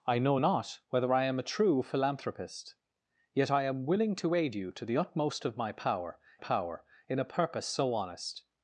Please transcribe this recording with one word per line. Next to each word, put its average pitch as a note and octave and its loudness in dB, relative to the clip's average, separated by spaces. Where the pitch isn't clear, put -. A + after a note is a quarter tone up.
"I A#2+ 4
know C3+ 4
not B2+ 0
whether B2+ 2
I C3 4
am C3 0
a B2+ -6
true E3+ 2
philanthropist; - -4
yet C3+ 2
I C#3 2
am C3+ -2
willing G3+ 2
to E3+ 0
aid D3+ 0
you F#2 -4
to - -10
the A#2 2
utmost D3+ -2
of B2 -2
my A2 -2
power F#2 -4
power F2+ -2
in C3 -2
a C3 0
purpose C3 -2
so C3 0
honest. F#2 -6